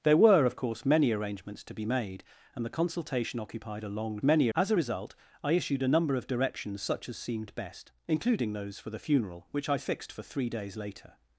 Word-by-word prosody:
There 150 0 +7
were, 195 -9 +9
of 125 - +1
course, 115 -3 -4
many 145 -2 +6
arrangements 105 -1 -5
to - - -11
be 110 - -6
made, 110 -6 -2 0.3
and 115 - -3
the - - -4
consultation 155 -7 -2
occupied 110 -1 -8
a 105 - -5
long 110 +1 -4
many. 145 -3 +6
As 185 +6 +2
a 215 - +5
result 150 - -1 0.3
I 145 - +2
issued 140 -6 +2
a - - +1
number 155 -1 +4
of 125 - -4
directions 120 -6 -2
such - - -2
as 120 - -7
seemed 110 -3 -5
best, - - -9 0.2
including 160 - +1
those 100 -1 -7
for - - -9
the 110 - -6
funeral, 105 - 0
which 145 0 -2
I 140 - +3
fixed - - -5
for - - -10
three 125 -4 -3
days 100 -4 -6
later. 105 -2 -9
120 Hz, 215 wpm, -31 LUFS, 105-150 Hz, 0.3 s, were